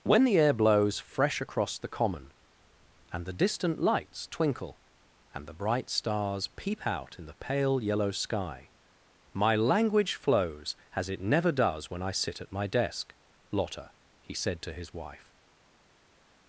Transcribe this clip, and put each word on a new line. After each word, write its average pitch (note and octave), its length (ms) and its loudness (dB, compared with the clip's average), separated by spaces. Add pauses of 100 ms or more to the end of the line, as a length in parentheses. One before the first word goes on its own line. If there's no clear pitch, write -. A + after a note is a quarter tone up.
"When A#3+ 200 6
the A3+ 160 6
air D3+ 140 8
blows G#2+ 460 4
fresh - 420 -2
across - 360 -2
the - 100 -10
common, E2 440 -4 (800)
and F2 140 -6
the F#2 120 -8
distant E3 400 0
lights E3+ 480 -2
twinkle, B2+ 520 -2 (520)
and C#2+ 140 -10
the D#2+ 80 -12
bright G#2+ 380 -2
stars G#2 640 -2
peep - 320 -4
out D#2 320 -6
in D#2+ 80 -12
the D2+ 80 -16
pale C#3 480 0
yellow G#2 260 0
sky, F2+ 640 -6 (600)
my G#2+ 240 4
language G3 600 2
flows F2 600 0 (200)
as F2+ 120 -2
it F#2+ 140 -6
never D#3 300 2
does G2 400 0
when F2+ 100 -6
I F#2+ 120 -2
sit - 280 -4
at - 100 -12
my G2 140 -4
desk, - 480 -2 (380)
Lotta," F2 400 -4 (300)
he - 120 -14
said F2 300 -4
to D2+ 100 -10
his F2 180 -10
wife. D2+ 400 -14 (1160)